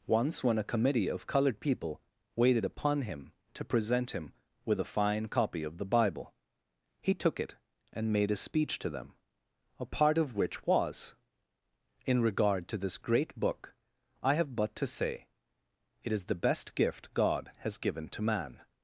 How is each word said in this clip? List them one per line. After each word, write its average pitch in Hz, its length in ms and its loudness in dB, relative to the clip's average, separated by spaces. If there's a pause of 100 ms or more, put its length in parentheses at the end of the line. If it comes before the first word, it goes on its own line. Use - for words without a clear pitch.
Once, 123 360 2
when 117 140 4
a 107 60 0
Committee 117 440 2
of 78 200 -4
Coloured 139 320 2
People 85 420 -2 (340)
waited 120 300 4
upon 147 380 -2
him, 73 300 -8 (200)
to - 120 -8
present 123 460 0
him 80 220 -6 (320)
with 107 140 2
a 90 140 -4
fine 107 340 0
copy 107 340 0
of 78 160 -6
the 98 80 -4
Bible, 98 480 0 (680)
he 190 120 0
took - 260 0
it - 160 -6 (360)
and 110 220 -2
made 104 180 2
a 107 40 2
speech - 440 -2
to 90 100 -4
them, 67 240 -8 (640)
a 131 80 -6
part 151 320 2
of 147 160 0
which 95 320 -2
was: 104 480 0 (920)
"In 127 140 2
regard 101 480 2
to 104 100 -4
this 95 180 -2
great 123 400 0
book, - 380 -2 (480)
I 135 100 4
have 147 220 0
but 107 220 -2
to 139 100 -2
say, - 400 -4 (760)
it 113 80 -4
is 104 140 -2
the 90 160 -2
best - 320 0
gift - 400 -2
God 80 440 0
has - 180 -4
given 78 340 -4
to - 120 -6
man. 87 400 -4 (220)